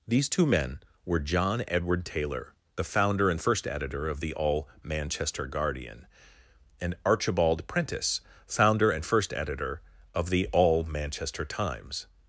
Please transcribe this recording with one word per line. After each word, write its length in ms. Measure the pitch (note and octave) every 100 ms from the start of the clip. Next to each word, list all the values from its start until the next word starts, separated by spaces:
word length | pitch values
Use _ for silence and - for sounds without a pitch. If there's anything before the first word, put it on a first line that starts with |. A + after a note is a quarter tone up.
| -
These 220 | A#2+ C#3+
two 160 | -
men 360 | D#3+ F2 C2 C2+ - _
were 140 | - E2+
John 440 | D2 F2 F#2+ A#2 -
Edward 380 | F2 F2 F2+
Taylor, 480 | F2 D#2+ D2 C2 - _ _
the 80 | -
founder 460 | - G#2+ G2+ G2 G2
and 100 | E2
first 300 | - A2+ -
editor 400 | D2 C#2 C#2 D#2
of 120 | C#2+
the" 140 | D#2+
all 340 | - D2+ D2+ D2 -
Manchester 640 | D#2+ D#2 D2+ - - - C2+
Guardian," 600 | D2 D2+ B1+ A#1 G#1+ - _ - - _ _ _ _
and 160 | F2 -
Archibald 640 | - A2 - F#2 E2 E2 -
Prentice, 540 | F3 D#3 - - - - - -
founder 440 | - G#2+ A2 G#2+
and 120 | D#2
first 300 | D#2+ A2+ F#2+
editor 480 | - D2+ C#2 C2+ D2 - - -
of 160 | - E2+
the" 180 | F2+ -
all 320 | F2 F2+ D#2+
Manchester 640 | D#2+ D#2 D2 - D2 - D2+
Times 600 | - F#2+ A#1 - - - _